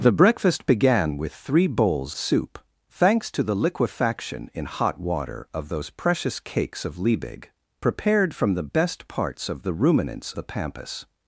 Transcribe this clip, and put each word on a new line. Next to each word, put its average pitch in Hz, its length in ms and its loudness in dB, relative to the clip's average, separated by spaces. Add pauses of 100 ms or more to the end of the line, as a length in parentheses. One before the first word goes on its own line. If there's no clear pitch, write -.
The 117 220 6
breakfast - 420 4
began 104 520 4
with 76 140 -4
three 170 360 2
bowls 85 480 0
soup, - 420 -2 (320)
thanks 214 420 2
to 135 120 -2
the 101 100 0
liquefaction 113 960 -2
in 76 140 -6
hot 104 320 -2
water 71 560 -4
of 80 140 -6
those 78 220 -4
precious - 500 -2
cakes - 440 -4
of 80 140 -6
Liebig, 82 540 -2 (300)
prepared 196 520 0
from 104 200 2
the 87 80 0
best 160 460 -2
parts - 420 -4
of 76 120 -6
the 92 120 -2
ruminants 87 600 0
the 80 80 -8
Pampas. - 600 -8 (240)